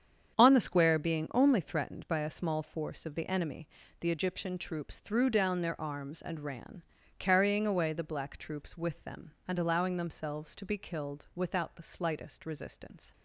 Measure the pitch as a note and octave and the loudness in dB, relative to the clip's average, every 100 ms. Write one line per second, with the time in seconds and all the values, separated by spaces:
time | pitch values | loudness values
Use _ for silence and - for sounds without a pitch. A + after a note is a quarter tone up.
0 | _ _ _ - B3+ C4+ - F3+ E3 D#3+ | _ _ _ 8 10 10 6 4 6 4
1 | D#3+ D#3+ D#3 - C#4+ A#3+ - D#3+ - - | 2 0 0 4 6 4 2 -2 -2 -8
2 | - D#3 D3+ - E3+ D#3 D#3 E3 D3+ D#3 | -4 -2 -2 -2 -2 -2 -4 -6 -6 -6
3 | D#3 D3+ - F#3 D#3+ - - - - - | -6 -6 -2 -2 -2 -6 -14 -20 -20 -6
4 | E3+ E3 F#3 - F#3 F3+ - D#3 - - | -4 0 -2 -2 -6 -6 -6 -6 -6 -10
5 | - A3 C4 G#3+ F#3+ F3+ E3+ - D3+ C#3+ | -2 2 4 4 2 0 -2 -2 -6 -6
6 | C#3 D#3+ - D#3+ D3 B2+ - E3+ - _ | -6 -8 -6 -6 -6 -8 -12 -16 -18 _
7 | _ _ G3 F#3 G3+ G3+ G#3+ F#3 D#3+ D#3 | _ _ 2 4 4 2 2 2 0 -2
8 | D#3 D3+ C#3 - - D3 - - E3 - | -4 -4 -4 -10 -8 -8 -8 -4 -4 -4
9 | - - D3+ _ - F3 E3 E3+ F#3 F3+ | -12 -12 -14 _ -4 0 2 2 2 0
10 | E3+ - D3+ D3+ D#3 - F#3 G#3 - E3 | -4 -4 -6 -6 -8 -12 -6 -6 -4 -4
11 | C#3+ C#3+ - - F3+ F#3 E3 - - - | -4 -8 -12 -4 -2 -2 -4 -8 -12 -2
12 | E3 D#3 - - D#3+ D3+ - - - - | -2 -2 -8 -10 -8 -8 -8 -10 -16 -14
13 | - _ | -18 _